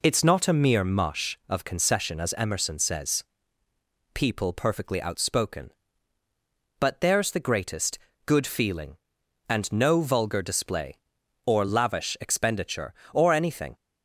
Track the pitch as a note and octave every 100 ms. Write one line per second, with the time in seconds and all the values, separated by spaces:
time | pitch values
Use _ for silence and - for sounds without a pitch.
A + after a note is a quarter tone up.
0 | D#3+ - D#3+ F#3 - D#3 C#3 A2 F#2 G2
1 | E2 - - - - F#2+ - F2+ - G#2
2 | - D#2+ E2+ - A2 G2+ - D#2 - D#2+
3 | C#2 - - _ _ _ _ _ _ _
4 | _ - C3+ - F#2 - A2+ G#2 - F#2
5 | F2 D#2 - - G#2 D#2 B1 _ _ _
6 | _ _ _ _ _ _ _ _ C#3 -
7 | F3 G3 G3 F3+ C3 A2 F#2 D#2 - -
8 | _ _ - D3 C3+ - A2 E2+ C#2+ D2
9 | _ _ _ _ - A2 G2 G#2+ C#3 E3+
10 | D3 B2+ A2 G2+ F2+ - - F2+ C#2 -
11 | _ _ _ _ - G#2+ G2 A2 A#2+ F2+
12 | - - - - A2+ G#2+ F2 - C#2 _
13 | - - E3+ D#3 E3+ - C#2+ - _ _